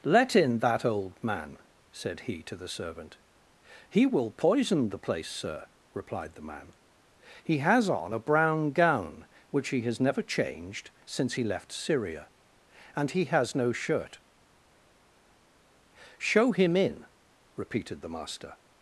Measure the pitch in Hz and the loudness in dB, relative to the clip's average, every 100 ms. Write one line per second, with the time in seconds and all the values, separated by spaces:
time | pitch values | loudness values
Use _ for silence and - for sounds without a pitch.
0 | 127 160 - 202 143 117 123 113 123 104 | 6 4 6 4 4 2 2 2 0 0
1 | 95 - 117 95 73 69 - _ _ - | -4 -6 -6 -4 -8 -16 -20 _ _ -10
2 | - 82 - 85 - 90 90 - 87 78 | -8 -6 -8 -10 -10 -12 -10 -8 -8 -10
3 | 76 - _ _ _ _ - - - 190 | -16 -18 _ _ _ _ -20 -20 -2 2
4 | 269 190 113 - 160 262 233 170 110 - | 4 2 -2 2 4 4 2 2 2 -2
5 | - 87 - - 87 76 - _ _ 101 | -4 -4 -4 -8 -8 -8 -12 _ _ -12
6 | - 101 80 - 78 73 69 _ _ _ | -8 -8 -8 -12 -14 -14 -18 _ _ _
7 | _ _ - - - 151 151 247 196 110 | _ _ -20 -12 -2 0 4 4 4 -2
8 | 85 113 127 151 160 156 151 139 170 135 | -2 -6 2 4 4 2 0 4 4 4
9 | 78 - - - _ 143 131 131 113 113 | -2 -10 -20 -20 _ -4 0 -2 -2 0
10 | 135 135 - - 90 73 87 110 - _ | 0 0 -4 -2 -4 -6 -12 -12 -16 _
11 | - - 127 131 113 90 - - - 147 | -10 -4 -2 -2 -2 -4 -6 -10 -2 -2
12 | 95 78 - _ _ _ _ - - - | -2 -8 -14 _ _ _ _ -20 -12 -4
13 | 147 180 165 160 120 143 123 113 - 139 | -2 -2 2 2 2 0 0 -2 -2 -4
14 | - - _ _ _ _ _ _ _ _ | -4 -16 _ _ _ _ _ _ _ _
15 | _ _ _ _ _ _ _ _ _ - | _ _ _ _ _ _ _ _ _ -20
16 | - - - 208 247 185 180 175 180 - | -20 -8 2 4 4 4 4 4 2 -2
17 | - _ _ _ _ - - 113 85 78 | -16 _ _ _ _ -12 -4 -4 -4 -12
18 | 82 82 73 - 76 - _ _ | -10 -10 -10 -12 -14 -18 _ _